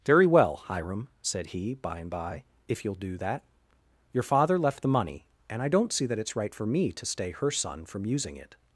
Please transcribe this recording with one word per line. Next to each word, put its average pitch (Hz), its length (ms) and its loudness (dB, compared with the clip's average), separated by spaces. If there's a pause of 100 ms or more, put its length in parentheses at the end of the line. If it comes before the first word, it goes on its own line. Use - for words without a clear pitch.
"Very 165 200 8
well, 143 300 6
Hiram," 92 540 -6 (120)
said 90 260 -4
he 101 280 -4
by 85 240 -8
and 85 100 -10
by, 87 340 -6 (240)
"if - 160 -4
you'll 101 120 -4
do 92 220 -8
that. 95 260 -4 (680)
Your 123 100 2
father 151 340 4
left 151 240 0
the 127 60 -2
money, 98 400 0 (220)
and 113 120 -6
I 135 60 -2
don't 196 260 2
see 143 140 0
that 113 120 -2
it's - 160 -6
right 107 200 -2
for 107 100 -4
me 127 260 0
to - 140 -12
stay 92 260 -4
her 143 200 -2
son 82 340 -4
from 101 200 -8
using 117 300 -2
it. 67 200 -18 (200)